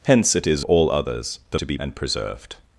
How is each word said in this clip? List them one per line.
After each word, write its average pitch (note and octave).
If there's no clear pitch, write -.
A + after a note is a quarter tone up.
Hence A#2+
it F2
is D2+
all E2
others B1
the D#2+
to D#2+
be C#2+
and C#2
preserved. G#1+